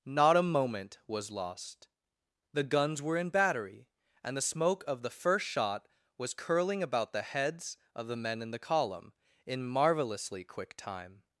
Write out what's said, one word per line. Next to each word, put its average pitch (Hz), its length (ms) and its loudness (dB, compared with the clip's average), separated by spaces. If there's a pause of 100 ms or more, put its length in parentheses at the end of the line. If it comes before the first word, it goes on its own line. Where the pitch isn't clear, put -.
Not 147 300 8
a 175 80 8
moment 127 640 0
was 104 240 -4
lost. 95 580 -8 (640)
The 147 100 2
guns 143 380 2
were 160 160 0
in 175 120 -2
battery, 127 580 0 (360)
and 127 120 -6
the 139 60 -2
smoke 170 460 0
of 127 160 -4
the 120 80 -4
first 185 340 0
shot 104 420 -2 (300)
was 127 160 -6
curling 180 480 0
about 127 320 -2
the 104 80 -2
heads 143 560 -4 (180)
of 113 120 -8
the 120 80 -4
men 113 260 -4
in 113 100 -8
the 113 80 -8
column 107 540 -2 (320)
in 131 180 -4
marvelously 127 800 2
quick - 320 -12
time. 95 480 -12 (160)